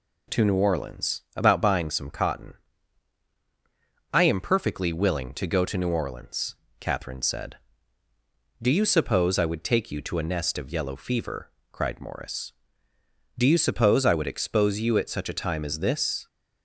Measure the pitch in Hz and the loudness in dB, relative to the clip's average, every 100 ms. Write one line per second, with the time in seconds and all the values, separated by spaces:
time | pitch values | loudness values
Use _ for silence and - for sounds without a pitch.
0 | _ _ _ - 107 95 101 85 52 50 | _ _ _ 2 2 4 2 2 -4 -6
1 | - - _ - 107 85 107 95 80 - | -6 -6 _ 2 4 4 2 2 0 -6
2 | 71 - 90 60 55 - _ _ _ _ | -8 -2 -2 -2 -10 -20 _ _ _ _
3 | _ _ _ _ _ _ _ _ _ _ | _ _ _ _ _ _ _ _ _ _
4 | _ 147 175 98 - 190 - - 90 82 | _ 2 4 2 0 0 0 -2 -2 2
5 | 95 73 64 67 87 92 90 92 87 82 | 2 2 -4 -6 0 2 2 0 0 0
6 | 69 64 - - - - _ _ - 67 | -2 -6 -10 -8 -8 -10 _ _ -4 -4
7 | - 65 - 55 50 - _ _ _ _ | -4 -4 -4 -4 -10 -14 _ _ _ _
8 | _ _ _ _ _ _ 117 170 208 170 | _ _ _ _ _ _ 0 2 4 2
9 | - 104 87 92 85 82 - 117 - 73 | 4 2 4 2 0 -2 0 0 0 -8
10 | - 87 80 87 - - 67 80 69 67 | -4 -2 0 -2 -2 -6 -4 -4 -4 -6
11 | - 123 - 52 - _ _ - 64 - | -2 -2 -2 -8 -10 _ _ -4 -4 -4
12 | 50 50 - - - _ _ _ _ _ | -10 -10 -10 -10 -10 _ _ _ _ _
13 | _ _ _ - 123 165 - - 110 120 | _ _ _ 0 2 4 2 4 4 6
14 | 131 82 69 - - 107 104 101 113 107 | 4 2 0 -6 -2 2 2 2 2 0
15 | - 101 - - 95 80 76 78 95 151 | 0 -6 -4 -4 -4 -2 -4 -2 -2 0
16 | - - - _ _ _ | -4 -4 -10 _ _ _